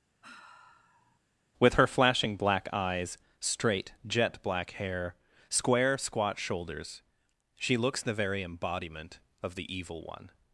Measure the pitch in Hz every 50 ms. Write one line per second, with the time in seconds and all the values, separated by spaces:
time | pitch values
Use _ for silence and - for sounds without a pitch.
0 | _ _ _ _ - 233 226 - - - - - - - - _ _ _ _ _
1 | _ _ _ _ _ _ _ _ _ _ _ _ 120 123 - - 131 - - -
2 | 131 127 123 - - 110 104 98 104 101 98 92 - - - 104 95 92 90 90
3 | 90 - - - _ _ _ _ - - - - - 117 101 95 - - - _
4 | - 107 101 117 117 101 - - - 101 92 90 90 - - - 101 95 90 90
5 | 90 87 - _ _ _ _ _ - _ - - - - 123 120 127 135 135 131
6 | - - - 113 104 101 95 - - - 107 87 87 80 76 78 85 - - -
7 | _ _ _ _ _ _ _ _ _ _ _ - - - 127 117 117 135 143 -
8 | - 127 107 107 104 95 98 98 92 87 87 85 - 90 87 92 90 82 78 78
9 | 78 80 - - _ _ _ _ - 95 90 92 85 - 87 90 87 - 85 82
10 | 80 - - - 98 98 _ _ _ _